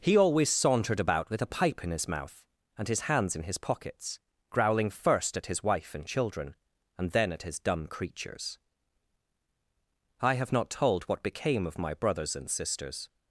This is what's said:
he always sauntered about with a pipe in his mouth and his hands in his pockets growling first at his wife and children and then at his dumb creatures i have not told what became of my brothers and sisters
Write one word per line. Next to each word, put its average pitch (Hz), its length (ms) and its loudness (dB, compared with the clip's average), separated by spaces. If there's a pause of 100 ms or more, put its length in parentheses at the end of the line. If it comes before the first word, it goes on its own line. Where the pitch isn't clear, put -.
he 202 160 6
always 160 320 6
sauntered 117 500 2
about 85 300 2
with 110 140 -2
a - 20 0
pipe - 380 -2
in 85 80 -2
his 82 160 -2
mouth 73 400 -6 (280)
and 107 120 -4
his 113 140 0
hands 117 340 0
in 78 80 -6
his 92 160 -6
pockets - 600 -6 (300)
growling 110 400 4
first - 480 2
at 90 80 -4
his - 180 -4
wife 101 300 0
and 76 140 -8
children 90 480 -2 (420)
and 90 140 -2
then 110 200 2
at 80 120 -8
his 85 160 -8
dumb 82 260 0
creatures - 720 -8 (1600)
i 127 140 2
have 127 180 -2
not 123 200 0
told 101 320 2
what - 180 -2
became 107 460 -2
of 78 100 -6
my 80 160 -2
brothers 85 420 -2
and 69 140 -10
sisters - 600 -6 (220)